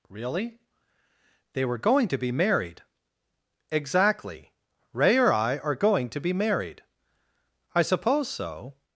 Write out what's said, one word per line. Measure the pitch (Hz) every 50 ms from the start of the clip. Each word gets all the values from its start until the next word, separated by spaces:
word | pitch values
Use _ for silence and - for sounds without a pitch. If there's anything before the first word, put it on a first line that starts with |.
| _ _
'Really?' | 95 104 117 123 139 185 226 233 226 _ _ _ _ _ _ _ _ _ _ _ _ _ _ _ _ _ _ _ _
'They | 131 131
were | 123 123
going | 113 - 214 254 285 254
to | 175 139
be | 117 127 123
married.' | 120 139 180 220 202 131 92 87 85 - - _ _ _ _ _ _ _ _ _ _ _ _ _ _ _ _ _
'Exactly.' | 156 156 143 135 - 180 196 214 208 - - 98 82 73 78 _ _ _ _ _ _ _ _ _ -
'Ray | 117 139 180 240
or | 262 254 202
I | 123 107 110 117 135 143
are | - 151 139
going | - 190 214 208 147 123 117
to | - 147
be | 139 175 185
married.' | 185 208 220 196 123 95 85 78 - _ _ _ _ _ _ _ _ _ _ _ _ _ _ _ _ _ _ _
'I | 175 165
suppose | - 180 - - 220 277 302 277
so.' | - - - 95 85 78 80 98 131 - _ _ _ _